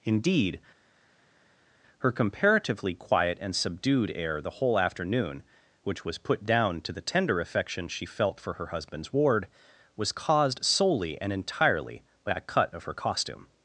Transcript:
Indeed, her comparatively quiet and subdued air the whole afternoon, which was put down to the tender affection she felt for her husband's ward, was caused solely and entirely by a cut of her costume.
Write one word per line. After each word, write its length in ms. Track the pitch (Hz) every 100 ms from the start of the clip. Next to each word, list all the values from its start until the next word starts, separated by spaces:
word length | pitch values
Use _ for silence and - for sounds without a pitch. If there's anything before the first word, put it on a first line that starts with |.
Indeed, 560 | - 107 165 185 95 80 - _ _ _ _ _ _ _ _ _ _ _ _ _
her 120 | 127
comparatively 840 | 120 107 - 202 214 - 107 98
quiet 440 | 87 - 92 87 87
and 140 | 98
subdued 560 | 90 98 85 131 135 98
air 260 | 85 82 78
the 100 | 85
whole 300 | - 131 107
afternoon, 640 | 90 - 90 123 90 69 - _ _ _
which 220 | 101 95
was 120 | 82 82
put 280 | - 135
down 360 | 101 117 107 85
to 120 | -
the 80 | 82
tender 400 | - 185 180 90
affection 460 | 85 101 - - 87
she 180 | -
felt 340 | 92 - 101 -
for 160 | -
her 120 | - 85
husband's 460 | 85 - 76 -
ward, 340 | 135 147 110 - _ - _ _ -
was 160 | 107
caused 520 | - - 151 143 127
solely 560 | - - 196 135 85 73
and 100 | 101
entirely 720 | 98 - - 151 85 58 58 _ _
by 100 | -
a 80 | 90
cut 320 | - 135 95
of 120 | 85
her 80 | -
costume. 540 | 76 113 - - - - _